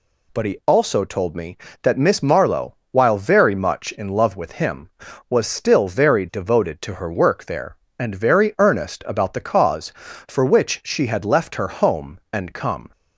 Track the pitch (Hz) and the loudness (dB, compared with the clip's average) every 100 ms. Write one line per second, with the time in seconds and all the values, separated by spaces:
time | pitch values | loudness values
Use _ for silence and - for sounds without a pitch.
0 | _ _ _ - 104 95 - 196 220 110 | _ _ _ -6 -4 -2 2 2 2 -2
1 | 95 - 90 85 85 - - - 127 120 | -2 -2 -4 -4 -10 -14 -20 -2 0 2
2 | 156 202 139 170 151 76 64 _ _ 127 | 2 2 2 4 4 0 -4 _ _ 2
3 | 123 104 101 208 139 95 92 76 - - | 4 2 2 4 4 2 -2 -2 -8 -10
4 | 101 98 110 92 82 - 143 69 - _ | -4 0 0 0 -12 -6 -6 -6 -16 _
5 | - - _ 123 110 - 233 208 98 90 | -20 -20 _ 0 0 -4 2 4 4 2
6 | 147 113 90 107 92 117 85 76 - 92 | 4 2 0 -6 0 0 0 -6 -12 -8
7 | 87 87 160 87 - 80 62 - _ - | -8 0 0 0 -8 -8 -8 -16 _ -8
8 | 120 98 113 175 214 - 202 131 73 - | -8 -2 0 2 0 2 2 2 -6 -10
9 | - 107 95 123 - 196 104 80 - - | -8 -4 -4 -4 -2 0 2 0 -10 -18
10 | - - - - 131 214 139 - - - | -20 -20 -6 -2 4 2 2 -6 -6 -4
11 | 120 110 98 151 - - 98 - 190 82 | -2 -2 0 0 0 -6 -6 0 0 0
12 | 71 92 _ 107 90 - 127 71 58 _ | -8 -18 _ -8 -8 -8 -8 -8 -12 _
13 | _ | _